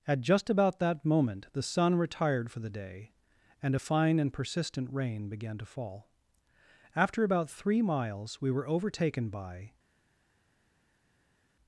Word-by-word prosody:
At 145 -3 +2
just 195 - +3
about 195 -4 +4
that 170 -3 0
moment 135 -11 +2
the 135 - -2
sun 175 +6 +3
retired 145 -8 0
for 120 - -10
the 110 -1 -7
day 100 0 -12 0.5
and 135 -1 +1
a - - +3
fine 160 +3 +3
and 140 -3 +1
persistent 135 -2 -4
rain 115 -7 -4
began 110 0 -8
to 110 - -11
fall. 105 -4 -11 0.9
After 195 +6 +3
about 180 -7 +2
three 205 - +1
miles 115 - -2
we 135 -1 0
were 140 +3 -2
overtaken 160 - -1
by 95 0 -12
135 Hz, 145 wpm, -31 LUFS, 110-170 Hz, 0.9 s, about